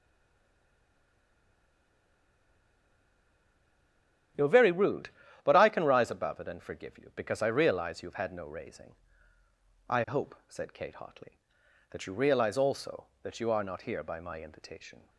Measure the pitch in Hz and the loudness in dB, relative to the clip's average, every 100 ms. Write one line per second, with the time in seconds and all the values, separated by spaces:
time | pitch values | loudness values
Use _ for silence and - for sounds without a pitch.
0 | _ _ _ _ _ _ _ _ _ _ | _ _ _ _ _ _ _ _ _ _
1 | _ _ _ _ _ _ _ _ _ _ | _ _ _ _ _ _ _ _ _ _
2 | _ _ _ _ _ _ _ _ _ _ | _ _ _ _ _ _ _ _ _ _
3 | _ _ _ _ _ _ _ _ _ _ | _ _ _ _ _ _ _ _ _ _
4 | _ _ _ - 143 233 220 175 190 85 | _ _ _ 0 6 8 8 4 0 0
5 | - - - - - 180 214 214 156 127 | -8 -20 -20 -4 6 8 8 4 4 4
6 | 113 95 78 - 90 87 - 80 73 - | 2 -2 -6 -6 -10 -12 -12 -12 -14 -16
7 | - - - 107 110 120 160 92 85 85 | -14 -12 -6 -2 0 2 2 2 -4 -8
8 | 90 - 92 90 76 78 69 - - - | -12 -8 -8 -8 -12 -12 -14 -20 -20 -20
9 | _ _ _ _ _ _ _ _ - 123 | _ _ _ _ _ _ _ _ -2 -2
10 | 113 135 - - _ - 80 - 73 - | 0 -4 -4 -14 _ -12 -12 -10 -12 -12
11 | - - - _ _ _ _ _ _ 104 | -18 -18 -20 _ _ _ _ _ _ -14
12 | - 95 139 127 110 110 139 123 - - | -10 -2 2 2 2 0 -2 -2 -10 -14
13 | - _ 101 - 113 107 98 90 - 90 | -18 _ -14 -6 -2 -2 -4 -10 -8 -8
14 | 76 82 87 80 78 - - 80 - 60 | -8 -10 -12 -14 -14 -18 -20 -18 -18 -20
15 | _ | _